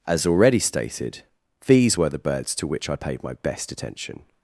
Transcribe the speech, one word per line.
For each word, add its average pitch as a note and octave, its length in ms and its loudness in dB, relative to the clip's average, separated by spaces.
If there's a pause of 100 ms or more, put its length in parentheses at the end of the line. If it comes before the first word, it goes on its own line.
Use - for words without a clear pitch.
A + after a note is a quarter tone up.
As E2 180 0
already G2+ 340 6
stated, - 640 -6 (440)
these B2 300 6
were E2 140 2
the C#2 80 -6
birds C2+ 380 -4
to E2 120 -6
which D2 220 -4
I D2 60 -2
paid C2+ 260 -6
my C2 120 -8
best - 380 -6
attention. - 500 -12 (220)